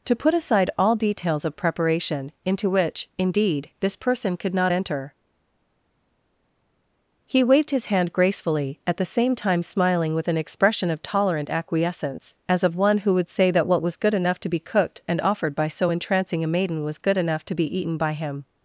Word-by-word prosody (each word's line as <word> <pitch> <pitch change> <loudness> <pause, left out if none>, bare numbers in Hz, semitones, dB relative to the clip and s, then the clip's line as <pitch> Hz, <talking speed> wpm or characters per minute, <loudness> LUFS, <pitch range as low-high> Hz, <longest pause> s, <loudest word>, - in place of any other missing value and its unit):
To 245 - +2
put 310 +7 +2
aside 225 - +2
all 220 +5 +4
details 190 -9 -1
of 155 -2 -3
preparation 165 -4 -1
(into 195 +1 0
which, 185 -4 0
indeed, 185 -6 0
this 195 0 +1
person 235 -7 -1
could 185 +1 -5
not 185 -1 +2
enter) 150 -6 -3 2.2
he 260 -1 +4
waved 280 +4 +4
his 260 -4 0
hand 180 -4 0
gracefully, 160 -6 0
at 175 - +1
the 185 -1 -2
same 250 +2 +2
time 185 -6 0
smiling 175 -3 +1
with 160 +2 -2
an 165 - +1
expression 185 +3 +2
of 160 -1 -3
tolerant 185 -7 -1
acquiescence, 165 -3 -3
as 180 0 +1
of 175 -2 +2
one 205 +2 +3
who 200 -1 +2
would 180 -1 +1
say 185 -1 +3
that 175 -2 +2
what 180 -2 +3
was 175 0 -3
good 210 0 +1
enough 180 -2 0
to 190 - -4
be 170 -1 -1
cooked 200 +1 -1
and 170 - 0
offered 180 -7 0
by 155 +1 0
so 170 +3 0
entrancing 175 0 -1
a - - -2
maiden 165 -2 -1
was 150 0 -5
good 195 -1 +1
enough 160 -3 -1
to 185 - -4
be 170 +2 -1
eaten 165 -3 -3
by 155 -1 0
him. 145 -3 -7
180 Hz, 195 wpm, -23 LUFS, 160-195 Hz, 2.2 s, all